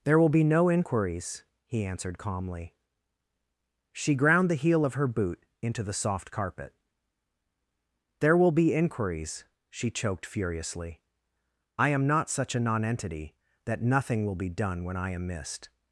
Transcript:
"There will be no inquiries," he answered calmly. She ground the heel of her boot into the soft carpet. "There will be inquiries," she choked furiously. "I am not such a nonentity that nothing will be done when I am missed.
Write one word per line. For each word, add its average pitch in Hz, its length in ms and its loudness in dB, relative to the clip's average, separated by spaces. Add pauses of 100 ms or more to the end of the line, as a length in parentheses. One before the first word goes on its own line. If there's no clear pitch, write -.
"There 151 160 4
will 165 100 6
be 156 140 6
no 160 260 4
inquiries," 107 720 0 (240)
he 110 180 -2
answered 92 340 -6
calmly. 90 560 -8 (1160)
She - 240 -2
ground 165 340 4
the 170 60 2
heel 156 300 2
of 131 100 0
her 143 140 0
boot 104 360 -2 (180)
into 117 200 -4
the 98 120 -6
soft - 360 -4
carpet. 87 460 -8 (1400)
"There 160 180 6
will 180 140 6
be 160 220 4
inquiries," 92 720 -2 (240)
she - 200 -4
choked 98 360 -4
furiously. 85 760 -6 (760)
"I 131 120 4
am 139 160 2
not 151 240 2
such - 240 -4
a 123 60 0
nonentity 110 760 -2 (300)
that 117 160 -4
nothing 120 440 0
will 98 100 -2
be 92 140 -4
done 90 340 -4
when 92 120 -6
I 92 140 -4
am 90 180 -6
missed. - 420 -10 (220)